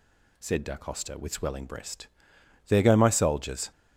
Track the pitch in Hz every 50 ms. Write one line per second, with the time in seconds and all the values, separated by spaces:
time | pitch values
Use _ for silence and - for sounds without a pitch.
0 | _ _ _ _ _ _ _ _ - - 92 76 69 71 69 69 - - 73 -
1 | - - 67 67 71 73 - - - 73 67 67 67 65 - - - - - _
2 | - _ _ _ _ _ _ _ _ _ _ _ _ - 104 101 95 113 110 110
3 | 113 113 - - 101 80 73 71 - - 67 - - - _ _ _ _ _